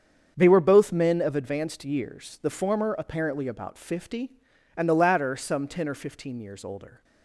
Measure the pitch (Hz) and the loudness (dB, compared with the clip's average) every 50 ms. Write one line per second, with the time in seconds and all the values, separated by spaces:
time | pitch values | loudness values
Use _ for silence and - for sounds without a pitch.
0 | _ _ _ _ _ _ _ 147 180 175 190 190 147 185 196 208 208 - 185 170 | _ _ _ _ _ _ _ 4 6 8 8 8 8 8 8 8 8 6 0 2
1 | 170 170 170 170 160 151 135 147 131 120 143 147 156 151 - - - 139 143 139 | 2 2 2 2 0 -2 -2 -4 -4 -4 -6 -6 -6 -6 -8 -10 -8 -4 -4 -4
2 | 110 - - - - - - _ - 147 - - 185 190 214 208 214 220 202 - | -4 -6 -10 -16 -18 -20 -18 _ -6 -6 -4 -2 -2 -2 0 -2 -2 -4 -4 -6
3 | 151 - - 160 160 151 135 147 135 127 117 - 101 92 - - - - 165 170 | -8 -6 -4 -4 -4 -2 -4 -4 -6 -6 -6 -8 -12 -12 -12 -16 -8 -8 -8 -8
4 | - - - 233 254 262 - _ _ _ _ _ _ _ _ 165 170 170 160 160 | -6 -10 -8 -8 -8 -10 -12 _ _ _ _ _ _ _ _ -4 0 2 4 4
5 | 170 180 185 160 143 131 135 135 - - 165 139 143 139 - 175 160 147 139 - | 4 4 4 2 0 -4 -4 -6 -6 -6 -4 -4 -4 -8 -8 -8 -6 -6 -8 -10
6 | - 143 - - - 143 123 120 110 98 101 95 - 95 98 98 - - 113 _ | -12 -14 -14 -14 -14 -12 -12 -12 -12 -14 -14 -14 -12 -12 -12 -12 -14 -20 -20 _
7 | _ _ _ _ | _ _ _ _